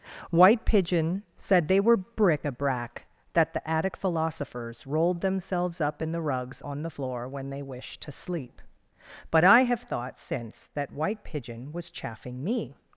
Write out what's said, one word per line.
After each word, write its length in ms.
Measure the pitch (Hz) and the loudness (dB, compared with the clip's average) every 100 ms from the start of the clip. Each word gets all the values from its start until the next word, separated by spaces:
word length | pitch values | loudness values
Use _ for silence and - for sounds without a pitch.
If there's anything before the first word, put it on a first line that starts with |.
| - - - | -16 -16 -2
White 360 | 165 185 226 | 6 8 8
Pigeon 580 | - 208 175 175 160 190 - _ | 4 4 4 0 0 -2 -8 _
said 300 | - 185 156 | 2 2 4
they 120 | 190 | 4
were 180 | 202 226 | 4 2
bric 500 | 185 - 196 151 | 0 2 2 4
a 80 | 147 | -2
brac 540 | 123 143 123 120 - - _ _ | -2 -2 -2 -6 -12 -18 _ _
that 200 | 175 156 | 0 2
the 160 | - - | -2 -2
Attic 280 | 160 185 - | 0 0 -2
Philosophers 880 | 185 165 160 - - 123 117 117 135 | -2 0 -2 -2 -8 -6 -8 -10 -4
rolled 340 | 151 170 175 | 2 2 2
themselves 600 | 190 190 - 180 180 170 | 0 -2 -2 -2 -2 0
up 220 | 151 - | -2 -2
in 100 | 160 | -4
the 80 | 165 | -2
rugs 420 | 156 127 127 131 | -2 -2 -4 -10
on 180 | 143 143 | -8 -6
the 80 | 160 | -6
floor 400 | - 131 123 127 | -4 -4 -4 -6
when 220 | 135 135 | -6 -6
they 140 | 139 | -8
wished 380 | 139 123 - - | -8 -10 -12 -12
to 80 | - | -10
sleep; 500 | - - 175 123 - - _ _ _ - - - | -10 -6 -6 -6 -14 -20 _ _ _ -20 -20 0
but 140 | 160 | 4
I 180 | 175 233 | 6 6
have 180 | 240 240 | 4 0
thought 380 | - 131 123 - | -2 -6 -6 -12
since 500 | - 135 117 - - | -6 -6 -6 -14 -10
that 180 | - 143 | -8 -6
White 300 | 135 165 214 | -4 -4 -4
Pigeon 500 | - 151 120 117 135 | -6 -6 -6 -10 -8
was 180 | 165 - | -8 -10
chaffing 520 | - 127 110 127 127 | -10 -10 -8 -10 -6
me. 340 | 156 247 139 - _ | -2 -2 -4 -12 _